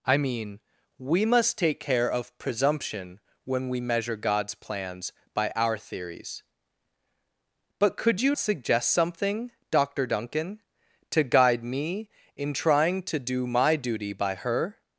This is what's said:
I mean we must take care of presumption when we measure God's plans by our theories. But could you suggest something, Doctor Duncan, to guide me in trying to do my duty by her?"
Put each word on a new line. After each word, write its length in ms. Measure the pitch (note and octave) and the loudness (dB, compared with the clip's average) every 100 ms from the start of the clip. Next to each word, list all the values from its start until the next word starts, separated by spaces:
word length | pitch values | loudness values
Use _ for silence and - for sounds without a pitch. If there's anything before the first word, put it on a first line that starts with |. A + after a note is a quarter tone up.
I 120 | - C#3+ | 2 0
mean 420 | C#3 A#2+ G#2 G2+ _ _ _ _ | 0 -4 -6 -12 _ _ _ _
we 280 | C3 F3 | 0 2
must 320 | A3 A#3+ - - | 4 4 2 0
take 220 | E3 D3 | 0 0
care 320 | - B2 A#2+ | 0 2 2
of 260 | A2 - _ | 0 -4 _
presumption 800 | - A#2 C#3 D3+ - G#2 F#2 F2+ _ _ | -6 0 2 2 -4 -8 -10 -16 _ _
when 260 | - B2+ C3 | -4 -2 0
we 120 | B2+ | -2
measure 340 | B2 A#2 A2+ | 0 0 0
God's 380 | A2 A2 G#2 G#2 | -2 0 0 -2
plans 580 | - - G2+ F#2+ F#2 - _ _ | -8 -6 -4 -4 -6 -10 _ _
by 180 | - G#2+ | -2 -2
our 220 | A2 A#2 G#2+ | 0 0 0
theories. 680 | - G2 F2 F2 - - _ _ _ _ _ _ _ _ _ _ _ _ _ _ | -6 -8 -6 -10 -12 -16 _ _ _ _ _ _ _ _ _ _ _ _ _ _
But 180 | G3+ - | 2 4
could 240 | A#3 G3 | 0 2
you 160 | C4+ C#4+ | 0 0
suggest 540 | - E3+ - A#2 - | -2 -4 2 0 2
something, 640 | - E3+ - G3+ G#3+ A#3+ _ _ | 0 0 0 -4 -4 -8 _ _
Doctor 360 | D#3 C#3 - B2 | 2 2 -2 -2
Duncan, 540 | A2 A#2 D#3 E3+ G#3+ _ _ _ _ _ | -2 -2 -4 -6 -10 _ _ _ _ _
to 120 | D#3+ | 0
guide 400 | C3+ C3+ B2+ A#2+ | 4 6 6 4
me 460 | A#2 C3 D#3 G3 A3 _ _ | -2 -4 -4 -6 -8 _ _
in 180 | - C#3+ | -6 -4
trying 500 | C#3+ E3 D3 E3 F#3+ | 0 2 4 4 0
to 160 | F3+ D3+ | -4 -6
do 260 | B2 B2+ B2 | -2 -2 0
my 300 | A#2+ C#3 D#3 | 2 2 2
duty 360 | B2 A2 G2+ | -2 -4 -4
by 220 | G2 G2 | -2 -2
her?" 440 | F#2+ B2+ A#2+ F3+ - _ | -2 -2 -2 -2 -6 _